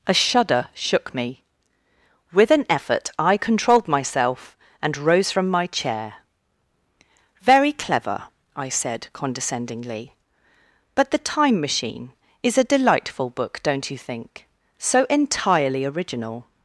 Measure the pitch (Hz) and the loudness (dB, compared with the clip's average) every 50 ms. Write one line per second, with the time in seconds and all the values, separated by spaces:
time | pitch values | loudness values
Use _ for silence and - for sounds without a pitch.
0 | _ - 190 - - - - 247 233 - 131 123 123 - _ - - - - - | _ 0 0 0 0 2 2 2 2 2 0 0 -2 -4 _ -10 -4 0 0 0
1 | _ - - 131 120 123 131 _ _ _ _ _ _ _ _ _ _ _ _ _ | _ -4 -8 -6 -6 -6 -8 _ _ _ _ _ _ _ _ _ _ _ _ _
2 | _ _ _ _ _ _ - 185 220 - 311 302 262 - 160 139 - - 120 - | _ _ _ _ _ _ 2 2 6 6 4 2 4 0 0 -2 0 -2 -2 -2
3 | _ - - - 156 175 202 202 - - 226 202 - - 240 240 - - 147 139 | _ -6 -6 0 2 2 2 2 2 0 0 0 4 4 4 4 4 2 -2 -2
4 | 131 - - 139 123 123 127 - - - _ _ _ _ _ _ - 156 147 139 | -2 -2 -2 0 0 0 -2 -4 -12 -20 _ _ _ _ _ _ -4 -4 -4 0
5 | 147 156 170 185 196 - - 196 185 185 185 175 175 175 - - - 135 113 110 | 2 4 4 4 2 2 0 0 0 2 0 0 -2 -2 -6 -6 -4 -4 -4 -4
6 | 110 107 110 - _ _ _ _ _ _ _ _ _ _ _ _ _ _ _ _ | -6 -10 -14 -18 _ _ _ _ _ _ _ _ _ _ _ _ _ _ _ _
7 | _ _ _ _ _ _ _ _ - 247 262 269 277 294 294 - - - 156 120 | _ _ _ _ _ _ _ _ 4 6 6 6 6 2 -2 -4 -4 -2 -2 -2
8 | - 104 101 101 - - _ _ _ _ _ - 135 131 - - - 131 117 113 | 0 -4 -6 -6 -8 -14 _ _ _ _ _ -10 -8 -6 -6 -6 -4 -4 -6 -8
9 | - - _ - 143 135 123 120 - - 131 120 120 120 117 117 120 123 113 107 | -10 -16 _ -6 -6 -6 -4 -4 -6 -6 -4 -6 -6 -8 -8 -10 -10 -8 -10 -10
10 | 117 - _ _ _ _ _ _ _ _ _ _ _ _ _ _ _ _ _ - | -10 -14 _ _ _ _ _ _ _ _ _ _ _ _ _ _ _ _ _ 0
11 | 269 - - 285 _ - - 302 294 285 233 180 147 135 - - - 110 - - | 0 2 0 -2 _ -4 0 2 4 4 4 2 0 -2 -2 -4 -4 -6 -8 -10
12 | 120 127 _ _ _ _ _ _ - 247 - 262 254 - 285 269 262 233 170 - | -14 -16 _ _ _ _ _ _ -2 0 2 2 2 2 2 2 4 4 4 2
13 | - - - - 135 123 - - 120 - - - - - 139 139 135 - 139 123 | 0 -6 -6 -6 -6 -4 -2 -6 -6 -6 -6 -4 -2 -2 -2 -2 -4 -8 -10 -12
14 | - - 123 117 117 - _ - _ _ _ _ _ _ _ _ - - - 254 | -10 -12 -12 -12 -12 -16 _ -20 _ _ _ _ _ _ _ _ -4 2 2 2
15 | 262 - 285 294 294 - - - - 202 180 160 143 135 131 135 135 139 143 156 | 2 4 2 0 2 0 -2 -2 2 2 2 2 2 0 0 -2 -4 -4 -4 -6
16 | 123 - - 120 113 113 113 120 120 _ _ _ | -6 -6 -6 -8 -8 -8 -10 -12 -14 _ _ _